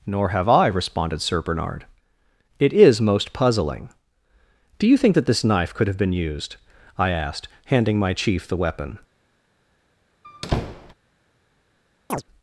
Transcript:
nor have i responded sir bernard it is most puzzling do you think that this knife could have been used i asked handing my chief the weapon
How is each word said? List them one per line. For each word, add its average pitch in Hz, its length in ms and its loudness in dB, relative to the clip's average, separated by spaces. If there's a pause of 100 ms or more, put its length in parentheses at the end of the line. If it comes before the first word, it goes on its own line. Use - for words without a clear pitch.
nor 101 220 -2
have 92 200 0
i 156 160 6
responded 85 560 -4
sir 85 220 -4
bernard 82 420 -6 (720)
it 143 160 0
is 165 260 8
most 107 340 0
puzzling 90 560 -2 (880)
do 208 80 2
you 269 100 6
think 220 160 4
that 151 140 2
this - 160 0
knife 95 320 0
could 110 120 0
have 98 100 -4
been 95 160 0
used 78 420 -6 (420)
i 92 140 0
asked 78 360 -6 (180)
handing 110 340 2
my 92 160 0
chief 90 320 -4
the 92 100 -4
weapon 78 400 -6 (3500)